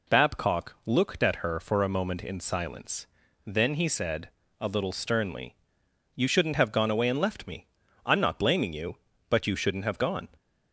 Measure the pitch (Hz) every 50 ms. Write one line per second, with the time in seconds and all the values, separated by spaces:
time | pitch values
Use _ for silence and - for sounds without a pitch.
0 | _ _ - 123 143 151 - - - 104 90 85 - - - _ _ 120 117 151
1 | - - - - 127 101 - - - 85 82 82 - - 107 101 98 95 95 95
2 | 92 92 90 90 - - 98 92 - - - 90 87 73 64 60 - - - -
3 | - _ _ _ _ _ _ _ _ 110 98 107 113 131 151 147 170 156 - -
4 | 98 82 78 80 85 - _ _ _ _ _ _ 110 104 98 104 98 92 92 -
5 | - - 117 113 107 95 71 60 64 62 _ _ _ _ _ _ _ _ _ _
6 | _ _ _ - 123 131 - 185 165 156 147 143 135 110 107 113 110 110 110 110
7 | 120 123 127 143 175 214 - - - - 82 65 - _ _ _ _ _ _ _
8 | _ 117 143 202 175 90 80 _ 98 117 170 190 123 90 78 73 80 87 - _
9 | _ _ _ _ _ _ 120 113 - 107 95 - - 101 87 98 95 110 95 -
10 | 123 156 190 180 - - - _ _ _ _ _ _ _